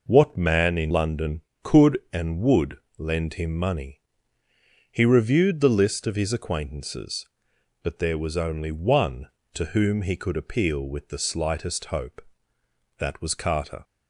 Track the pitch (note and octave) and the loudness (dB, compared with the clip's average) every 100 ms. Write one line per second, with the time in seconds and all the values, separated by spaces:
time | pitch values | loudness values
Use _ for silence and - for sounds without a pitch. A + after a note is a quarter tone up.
0 | - B2 D3 - E2+ E2 E2+ F2 D#2 E2 | 6 6 6 2 2 4 2 2 0 2
1 | D#2+ D2+ D#2 D#2 _ _ - D#3 D3 C3+ | 0 -2 -4 -6 _ _ 4 6 8 4
2 | _ F2 E2 E2 A#2+ A2 C#2+ - _ - | _ -6 -4 -2 2 2 2 -8 _ -10
3 | D#2+ E2 D#2+ - E2 E2 F#2 E2+ C2+ - | -4 -2 -4 -4 -4 -2 -2 -4 -8 -16
4 | _ _ _ _ _ _ _ _ _ - | _ _ _ _ _ _ _ _ _ 0
5 | A#2 B2 A2 D3 F#3+ D#3+ C#3 G#2+ G2+ - | 4 4 4 2 2 4 4 4 2 0
6 | A2+ G#2 G2+ A#2 - E2 C#2 C#2+ - B1+ | -4 -2 -2 -4 -4 -6 -6 -10 -12 -12
7 | G1+ - - _ _ _ _ _ F2 - | -10 -12 -14 _ _ _ _ _ -8 -4
8 | E2 D#2+ D#2+ E2 E2 D#2 D#2 D#2 F#2 C#3+ | -2 -2 -4 -2 -4 -4 -6 -4 0 2
9 | E2+ B1+ - _ _ - E2 G#2+ G#2 G#2 | 0 -6 -16 _ _ -8 -4 0 0 0
10 | F#2+ F2+ - D#2 - B2 F2+ D2 C2+ D2 | -4 -4 -4 -6 -4 -2 -2 -2 -6 -8
11 | _ C#2 - E2 D#2+ D#2 F2 - - D#2 | _ -8 -6 -4 -4 -4 -6 -8 -6 -8
12 | B1+ - - _ _ _ _ _ _ _ | -8 -14 -20 _ _ _ _ _ _ _
13 | D2 - D#2+ - - D2+ C#2+ - - _ | -8 -6 -8 -4 -2 -2 -4 -14 -18 _